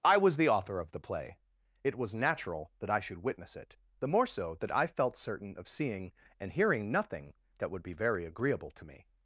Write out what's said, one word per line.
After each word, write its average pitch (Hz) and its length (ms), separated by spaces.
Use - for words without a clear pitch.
I 185 140
was 196 180
the 151 140
author 98 300
of 82 120
the - 80
play; 78 380
it 139 120
was 117 200
natural 110 640
that 98 100
I 104 100
should 95 200
witness 87 360
it, - 220
the 131 80
more 208 180
so 82 300
that 69 160
I 139 160
felt 127 280
certain 101 420
of 110 100
seeing 98 440
and 98 120
hearing 139 400
nothing 82 440
that 90 100
would 87 140
be 90 100
very 95 320
agreeable 87 460
to - 140
me. - 200